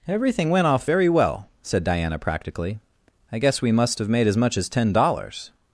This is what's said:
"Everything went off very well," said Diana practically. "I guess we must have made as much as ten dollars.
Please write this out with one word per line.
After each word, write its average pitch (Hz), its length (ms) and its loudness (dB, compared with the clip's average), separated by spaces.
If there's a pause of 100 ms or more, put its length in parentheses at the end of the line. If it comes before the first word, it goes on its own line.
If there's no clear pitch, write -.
"Everything 202 420 0
went 175 180 4
off 135 180 2
very 175 240 2
well," 104 380 2 (140)
said 90 220 -2
Diana 82 340 -2
practically. 85 640 -6 (520)
"I 113 60 -8
guess 135 240 0
we 120 100 2
must 120 260 2
have 104 120 -4
made 117 180 2
as 104 100 2
much 117 200 0
as 92 120 -4
ten 113 220 0
dollars. 117 600 -2 (220)